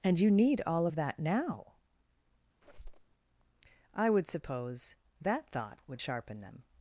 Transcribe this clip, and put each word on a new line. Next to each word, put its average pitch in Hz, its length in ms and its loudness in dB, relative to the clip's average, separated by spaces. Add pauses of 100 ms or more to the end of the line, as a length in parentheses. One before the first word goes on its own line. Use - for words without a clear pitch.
And 180 160 4
you 208 120 6
need 233 340 6
all 165 220 2
of 165 100 0
that 151 240 -2
now." 180 540 -4 (2250)
"I 220 160 2
would 196 180 2
suppose 123 680 -6 (240)
that 240 300 -4
thought 110 380 -8
would 131 160 -10
sharpen 113 420 -8
them." 101 220 -18 (180)